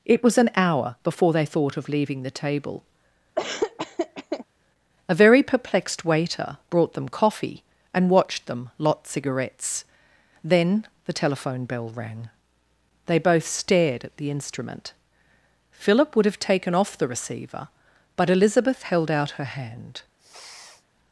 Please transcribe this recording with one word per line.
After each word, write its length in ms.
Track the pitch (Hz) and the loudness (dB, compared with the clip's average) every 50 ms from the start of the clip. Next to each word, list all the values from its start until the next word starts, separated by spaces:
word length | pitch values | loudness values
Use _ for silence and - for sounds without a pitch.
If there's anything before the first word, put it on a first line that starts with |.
| _ | _
It 180 | - 226 226 - | 2 2 4 4
was 140 | 240 - | 4 4
an 120 | 254 240 226 - | 6 2 4 2
hour 400 | 190 185 175 160 131 113 123 123 _ _ | 2 2 2 2 0 -2 -4 -8 _ _
before 280 | 175 - - 190 170 | -4 0 4 2 4
they 140 | 156 165 151 | 4 2 0
thought 320 | 147 - 170 147 139 - | 0 0 -2 -2 0 -2
of 100 | 156 131 | -6 -6
leaving 360 | - 143 147 143 139 143 135 127 | -4 -2 -2 -2 -2 -4 -8 -8
the 80 | 135 | -10
table. 520 | - - - 143 147 143 - - 98 - _ _ _ _ _ _ _ _ _ _ _ - - - - - - - - - - - - - 339 - _ - - _ 311 - - _ _ _ _ _ _ _ _ _ _ _ _ - | -10 -6 -4 -4 -4 -4 -6 -8 -12 -12 _ _ _ _ _ _ _ _ _ _ _ -8 -6 -6 -4 -4 -6 -6 -6 -12 -12 -10 -6 -6 -6 -6 _ -18 -10 _ -10 -10 -10 _ _ _ _ _ _ _ _ _ _ _ _ -4
A 60 | 180 | 4
very 280 | 156 208 220 240 269 | 6 8 8 8 6
perplexed 640 | 277 - - 240 - - - 185 170 - - - - | 6 2 -2 -2 -2 0 -2 -2 -2 -2 -12 -4 0
waiter 540 | 165 160 156 170 165 - - - - 143 - _ _ | 0 2 2 0 -2 -4 -8 -8 -8 -10 -16 _ _
brought 240 | 170 170 160 - - | 0 0 0 0 -2
them 140 | 147 135 135 | -8 -8 -8
coffee 540 | - - 220 214 - - - - - - _ _ _ _ _ _ - | -2 0 0 0 2 -2 -8 -10 -10 -14 _ _ _ _ _ _ 0
and 160 | 185 185 180 | 0 2 6
watched 360 | 185 190 - - - - _ | 6 4 4 2 -6 -12 _
them 240 | - 127 120 123 120 _ - | -8 -8 -8 -10 -12 _ -2
lot 280 | 156 151 156 - _ | 0 0 0 0 _
cigarettes. 800 | - - 160 139 139 131 131 131 - _ _ - - - - - _ _ _ _ _ _ _ _ _ _ _ - | -8 -8 -6 -4 -2 -4 -2 -4 -6 _ _ -10 -8 -8 -8 -12 _ _ _ _ _ _ _ _ _ _ _ 0
Then 420 | 156 180 175 170 175 196 220 214 - _ _ _ | 2 2 4 4 2 0 0 -2 -6 _ _ _
the 60 | - | -8
telephone 520 | 165 - - 147 143 - - 143 131 127 127 | -6 -2 -2 -2 -2 -2 -6 -8 -6 -6 -6
bell 260 | 113 135 120 117 113 | -6 -6 -8 -8 -10
rang. 400 | 113 117 110 110 110 113 117 110 _ _ _ _ _ _ _ _ _ _ _ _ _ _ _ | -10 -12 -12 -12 -12 -14 -14 -16 _ _ _ _ _ _ _ _ _ _ _ _ _ _ _
They 120 | - 170 165 | 0 0 2
both 280 | 160 185 170 160 151 | 4 4 4 4 2
stared 580 | - - - - - 208 175 170 151 123 120 - | -2 -8 -8 0 2 2 4 4 2 -2 -6 -10
at 120 | - _ | -14 _
the 140 | - 151 143 | -8 -8 -6
instrument. 640 | 143 143 - - - - 120 117 - - _ - _ _ _ _ _ _ _ _ _ _ _ _ _ _ _ _ | -6 -6 -8 -8 -10 -10 -10 -10 -12 -14 _ -18 _ _ _ _ _ _ _ _ _ _ _ _ _ _ _ _
Philip 440 | _ - - 208 208 247 302 294 - | _ -4 2 2 4 4 4 4 2
would 120 | 220 202 | 2 2
have 140 | 208 185 - | 2 0 -2
taken 340 | - - 196 185 - 185 175 | 0 0 0 0 0 0 0
off 240 | 180 202 - - - | 0 0 0 -2 -4
the 100 | 156 | -4
receiver, 640 | 123 123 - - - 127 117 127 - - - 139 - _ _ _ _ _ _ _ _ _ | -4 -4 -8 -8 -8 -10 -10 -10 -12 -12 -14 -14 -14 _ _ _ _ _ _ _ _ _
but 140 | - 180 165 | 0 2 4
Elizabeth 540 | 185 185 196 220 - 254 214 262 254 - - | 6 4 4 6 4 2 2 2 -4 -4 -4
held 260 | - 185 170 160 151 | 0 0 0 2 2
out 220 | 156 147 147 143 | 0 0 -2 -2
her 140 | - - 143 | -6 -8 -10
hand. 560 | 123 - 139 127 113 113 117 110 113 123 - - _ _ _ _ _ - - - - - - - - - _ _ _ _ _ _ _ | -8 -8 -10 -12 -12 -12 -16 -16 -16 -18 -18 -20 _ _ _ _ _ -20 -20 -20 -20 -20 -20 -20 -20 -20 _ _ _ _ _ _ _